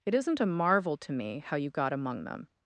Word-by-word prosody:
It 205 Hz, -, -1 dB
isn't 290 Hz, +5 st, +2 dB
a 235 Hz, -, +4 dB
marvel 175 Hz, -2 st, +3 dB
to -, -, -11 dB
me 125 Hz, -2 st, -4 dB
how 150 Hz, +1 st, -3 dB
you 145 Hz, 0 st, -2 dB
got 135 Hz, -1 st, 0 dB
among 135 Hz, -3 st, -4 dB
them." -, -, -10 dB
150 Hz, 250 wpm, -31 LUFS, 140-195 Hz, -, a